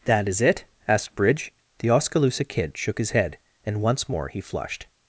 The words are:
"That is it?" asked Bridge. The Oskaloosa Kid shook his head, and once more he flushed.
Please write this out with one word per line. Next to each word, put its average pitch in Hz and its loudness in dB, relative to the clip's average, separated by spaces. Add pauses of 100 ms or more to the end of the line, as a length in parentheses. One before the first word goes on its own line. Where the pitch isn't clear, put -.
"That 104 2
is 90 -2
it?" 156 2 (220)
asked - 0
Bridge. 113 2 (280)
The 117 0
Oskaloosa 139 2
Kid 82 -4
shook - -4
his 110 -2
head, 90 0 (280)
and 104 -2
once 117 0
more 73 -4
he - -8
flushed. - -8 (220)